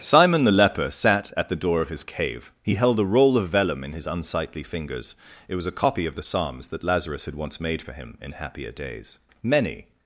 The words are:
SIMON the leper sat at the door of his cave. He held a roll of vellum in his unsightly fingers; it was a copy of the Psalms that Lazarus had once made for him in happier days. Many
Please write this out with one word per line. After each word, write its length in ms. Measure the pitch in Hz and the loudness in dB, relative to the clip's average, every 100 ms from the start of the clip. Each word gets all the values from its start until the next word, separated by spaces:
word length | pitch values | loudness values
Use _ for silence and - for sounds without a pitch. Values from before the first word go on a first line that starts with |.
SIMON 420 | - 156 180 170 | 8 8 8 6
the 60 | 120 | 4
leper 380 | 98 101 - 69 | 6 4 2 0
sat 420 | - 113 101 - - | 4 4 4 0 -6
at 100 | - | -4
the 60 | |
door 240 | 87 87 82 | -2 0 0
of 100 | 78 | -2
his 140 | 76 | -6
cave. 480 | - - 76 58 - _ | -8 -4 -4 -6 -16 _
He 100 | - | -4
held 260 | 101 123 110 | 2 2 2
a 60 | |
roll 320 | 98 117 139 127 | 2 6 6 4
of 120 | 90 | 2
vellum 340 | 98 95 69 | 2 2 -2
in 80 | 69 | -8
his 160 | 78 76 | -8 -6
unsightly 560 | 85 82 85 80 80 | -4 -2 -2 -4 -10
fingers; 520 | - 85 73 64 - - - - - | -10 -10 -8 -8 -8 -10 -20 -20 -8
it 60 | |
was 140 | 92 87 | -6 -6
a 120 | - | 0
copy 280 | 101 113 80 | 0 0 -4
of 80 | |
the 80 | 73 | -4
Psalms 460 | - 95 76 64 - | -2 -2 -4 -8 -12
that 140 | 80 | -6
Lazarus 420 | 85 90 82 71 | -2 -2 -2 -6
had 100 | - | -8
once 260 | 71 76 - | -8 -8 -6
made 220 | 82 80 | -6 -6
for 100 | - | -8
him 240 | 73 60 57 | -14 -16 -14
in 120 | 69 | -16
happier 400 | - 76 - 58 | -12 -12 -10 -12
days. 480 | 60 67 57 - - _ _ | -10 -12 -12 -16 -20 _ _
Many 420 | 113 143 95 - - _ | 0 0 0 -6 -18 _